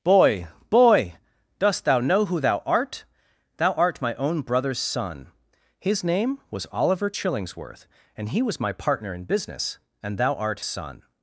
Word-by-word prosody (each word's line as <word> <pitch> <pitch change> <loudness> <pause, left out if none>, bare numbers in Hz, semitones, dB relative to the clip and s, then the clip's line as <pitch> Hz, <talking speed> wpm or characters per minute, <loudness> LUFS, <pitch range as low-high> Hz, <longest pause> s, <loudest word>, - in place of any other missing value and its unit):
Boy! 165 - +6 0.2
boy! 225 - +7 0.5
dost 205 0 +2
thou 130 - +5
know 185 +12 +3
who 180 -4 -2
thou 135 - +1
art? - - -1 0.5
Thou - - +3
art 175 0 +1
my 120 -2 -2
own 150 +3 -1
brother's 130 0 -1
son. 75 -8 -3 0.5
His 200 0 -1
name 210 +11 0
was - - -6
Oliver 205 +2 +1
Chillingsworth, 175 - -5 0.3
and 105 0 -6
he 230 - 0
was 225 -7 -2
my - - 0
partner 110 -10 -2
in 90 0 -10
business, - - -3 0.2
and 105 0 -6
thou 130 +5 +1
art 110 -1 -3
son." - - -7
145 Hz, 160 wpm, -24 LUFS, -, 0.5 s, boy